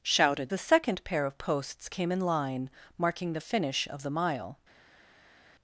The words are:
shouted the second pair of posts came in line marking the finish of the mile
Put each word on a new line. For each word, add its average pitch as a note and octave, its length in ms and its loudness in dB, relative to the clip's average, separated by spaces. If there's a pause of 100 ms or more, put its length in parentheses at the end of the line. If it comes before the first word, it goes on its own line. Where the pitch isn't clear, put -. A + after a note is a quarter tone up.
shouted C#3+ 500 2
the F#3+ 80 -2
second D#4+ 460 4
pair D3 220 0
of C#3 140 -4
posts - 500 -2
came F3+ 220 -2
in F#3 100 0
line C3+ 480 0 (260)
marking E3+ 380 0
the D#3 80 -4
finish D#3 480 -2
of C#3 140 -10
the C#3+ 60 -2
mile C#3+ 500 -2 (1040)